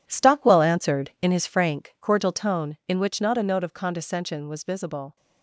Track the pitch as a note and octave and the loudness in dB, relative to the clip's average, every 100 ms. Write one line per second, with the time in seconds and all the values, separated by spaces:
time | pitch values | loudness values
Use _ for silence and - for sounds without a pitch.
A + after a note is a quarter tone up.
0 | _ - C4 C#4+ A#3+ F3+ D#3+ E3+ - C#3 | _ 4 4 6 6 6 6 2 0 -2
1 | C#3 _ F3+ F3+ - F#3+ F3 D3 - _ | -4 _ 0 0 0 0 0 -2 -10 _
2 | - G#3 F#3+ F3+ G#3 F3+ D3 D3+ - F#3 | 0 0 0 -2 -4 -2 -4 -10 -4 -2
3 | G3 - G#3+ A#3+ G3+ F#3+ F3 - F#3 E3+ | -2 -2 -2 0 0 -2 -4 -6 -6 -6
4 | - F3 F3+ D3+ D3 D3+ - F#3+ E3 D3 | -6 -6 -6 -8 -8 -10 -8 -8 -6 -8
5 | C3+ _ _ _ | -12 _ _ _